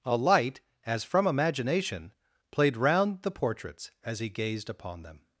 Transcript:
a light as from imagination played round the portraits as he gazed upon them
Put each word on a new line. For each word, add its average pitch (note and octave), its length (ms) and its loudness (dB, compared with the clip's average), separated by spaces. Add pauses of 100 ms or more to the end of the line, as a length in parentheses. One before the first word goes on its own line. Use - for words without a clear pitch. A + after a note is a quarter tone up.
a A#2+ 140 2
light C3+ 440 2 (220)
as A2+ 200 -2
from G3 240 2
imagination C#3 840 -2 (360)
played D3 260 4
round F#3 460 2
the G3 100 -4
portraits - 600 -4 (120)
as A2+ 160 -6
he A2+ 100 -4
gazed A2 400 -4
upon F2 340 -10
them D#2+ 220 -18 (160)